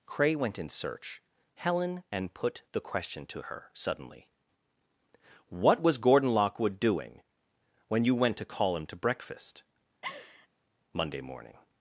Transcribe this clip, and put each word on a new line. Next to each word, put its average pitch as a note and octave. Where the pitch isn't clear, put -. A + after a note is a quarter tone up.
Cray D3+
went B2
in D#2+
search -
Helen F3+
and F#2+
put -
the G#2+
question D#2+
to -
her -
suddenly. -
"What G2+
was D#3+
Gordon B2+
Lockwood G#2
doing, D#2
when A#2
you B2+
went A#2+
to G2+
call F#2
him D#2
to -
breakfast, -
Monday D2
morning?" B1